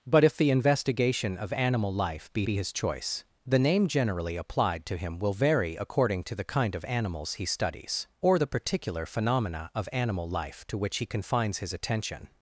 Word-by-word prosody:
But 155 +4 +8
if 155 - +7
the 155 -3 +4
investigation 130 -6 +3
of 105 -1 -5
animal 125 -6 +1
life 90 -5 -3
be 105 -3 0
be 105 -1 0
his 100 -3 -2
choice, - - -2 0.2
the 130 +1 +5
name 180 +10 +5
generally 100 - 0
applied 85 0 -1
to 95 - -3
him 85 -1 -7
will 100 0 0
vary 110 - +2
according 100 -3 0
to 120 - -6
the 100 - -4
kind 115 -3 0
of 85 - -6
animals 100 -11 -3
he - - -6
studies, - - -2
or 185 0 +6
the 150 -4 +2
particular 85 - -3
phenomena 110 -8 -1
of 110 -4 -3
animal 110 -10 -1
life 85 -4 -6
to 110 - -4
which 100 0 -1
he 120 - -2
confines 110 -1 -1
his 100 -2 -5
attention. 110 +4 -4
105 Hz, 190 wpm, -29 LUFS, 90-130 Hz, 0.2 s, But